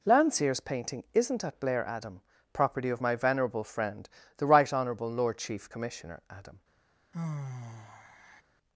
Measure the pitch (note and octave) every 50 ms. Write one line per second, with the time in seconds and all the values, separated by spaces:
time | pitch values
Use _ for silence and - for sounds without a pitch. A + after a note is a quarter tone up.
0 | _ G3 A#3 C#4 D#4 D#4 - - D3+ C#3 C3 - _ - C#3+ B2 A#2+ - C#3+ B2
1 | - _ - A3+ A#3+ - C4 A#3+ - D#3 - _ C#3 C3 B2+ A#2+ - F#2+ A#2 A2+
2 | A2 A2 F#2 F#2 _ _ _ _ _ _ _ - C#3+ C3 - C3+ B2+ B2+ B2 A2+
3 | B2 A#2+ A#2+ A#2 - C3 C3+ C3+ C3 A#2 B2 A2 G#2+ - - - G#2+ G2+ G2+ G2+
4 | - - - - - - _ - D3 C#3+ D3+ D3 C#3+ - C#3+ C3 B2+ B2 A#2+ G2+
5 | A2+ A#2 A#2 A#2+ B2 A#2 A2 - - - A2+ G2 - - - A2+ A#2 A#2+ - -
6 | - D#2+ E2+ - _ _ F#2+ G2 G2 - - G2 _ _ _ _ _ _ _ _
7 | _ _ - E3+ E3 D#3+ D3+ C#3+ C#3 C3 B2+ B2 A#2+ A#2 A2+ A2+ G#2+ G#2 G#2+ -
8 | - - - - - - - - _ _ _ _ _ _ _